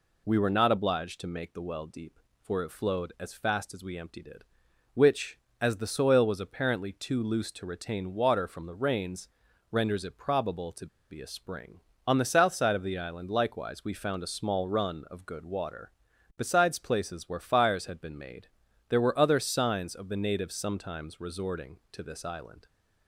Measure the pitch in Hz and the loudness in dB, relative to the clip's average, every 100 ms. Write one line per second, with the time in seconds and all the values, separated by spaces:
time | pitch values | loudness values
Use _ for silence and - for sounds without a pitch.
0 | _ _ - 110 101 101 117 104 98 85 | _ _ 2 4 4 6 6 6 2 0
1 | 87 - 90 85 85 87 87 80 80 82 | -4 -8 -8 -6 -8 -8 -6 -6 -8 -12
2 | 82 _ _ _ - 95 85 - 104 92 | -14 _ _ _ -4 -2 -2 -2 0 0
3 | 87 - 90 - 110 104 - 92 92 87 | -4 -8 -12 -4 0 0 -4 -12 -10 -10
4 | 82 - - - - _ _ _ _ - | -10 -14 -16 -20 -20 _ _ _ _ 8
5 | 143 - - - _ _ 120 98 107 - | 8 8 -8 -12 _ _ 0 0 -4 2
6 | 135 131 113 98 95 - 131 113 98 - | 6 8 6 2 -4 -2 0 0 -4 -10
7 | - 127 110 113 107 - 90 87 - 104 | -4 -2 0 0 -2 -8 -10 -8 -4 -4
8 | 92 98 127 107 87 - 82 87 135 117 | -4 2 2 4 0 -8 -12 -4 0 0
9 | 92 92 - _ _ _ _ 113 110 101 | -2 -8 -14 _ _ _ _ 0 0 0
10 | 87 - - 139 110 87 85 - 82 _ | -4 -8 0 0 0 -4 -8 -10 -16 _
11 | _ 78 65 - - 85 60 - _ _ | _ -14 -12 -14 -10 -12 -12 -20 _ _
12 | - 131 127 165 180 - 117 101 95 92 | 2 2 4 4 4 4 2 2 -2 -4
13 | 87 85 90 110 117 - 58 - 104 95 | -6 -8 -2 0 0 -2 -10 -8 -8 -6
14 | 104 95 87 - 107 98 92 107 98 80 | -4 -4 -6 -6 -2 0 0 0 0 -4
15 | - 90 92 80 80 95 78 60 - _ | -12 -16 -10 -12 -6 -6 -6 -8 -18 _
16 | _ _ _ - - 175 175 - - 110 | _ _ _ -8 2 4 4 0 0 0
17 | 95 87 - 85 - 123 117 95 - 85 | 0 -10 -8 -10 2 4 6 2 -4 -10
18 | 80 73 67 62 - _ _ _ _ 120 | -10 -12 -14 -16 -20 _ _ _ _ 4
19 | 120 139 151 147 - - 120 101 87 - | 4 4 4 4 2 0 2 0 -4 -10
20 | 95 101 104 98 92 - 104 101 - 82 | -6 -2 0 0 -2 -4 -4 -4 -6 -8
21 | 78 - 87 87 92 87 65 85 _ - | -10 -10 -10 -6 -4 -4 -8 -16 _ -12
22 | 80 78 90 82 60 - _ _ _ _ | -12 -10 -8 -10 -12 -20 _ _ _ _